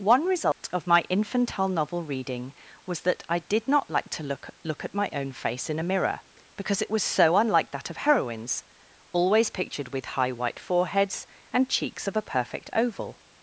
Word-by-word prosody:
One 240 - +6
result 370 -3 +1
of 180 0 -2
my 170 0 +7
infantile 210 +1 +1
novel 175 -1 -1
reading 130 -2 -6 0.3
was 180 -2 -3
that 180 - +1
I 170 - +2
did 215 +6 -1
not 285 +1 +3
like - - 0
to 155 - -8
look 140 -2 -6
look 155 -2 -5
at - - -7
my 205 0 0
own 140 -1 -3
face 125 +1 -4
in 155 - -1
a 160 - -2
mirror, 185 +3 0 0.3
because 200 +1 -1
it - - -2
was 220 -1 +1
so 165 +2 +5
unlike 215 +2 +4
that - - -6
of - - -11
heroines, 125 - +1 0.5
always 200 +6 +4
pictured 145 -9 -5
with 135 -1 -5
"high 130 -1 +2
white 120 -1 -3
foreheads" 190 +2 0 0.2
and 255 +1 +3
"cheeks - - -1
of 195 - -2
a 215 - +2
perfect 125 - -3
oval." 230 -1 -1
180 Hz, 190 wpm, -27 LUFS, 140-215 Hz, 0.5 s, my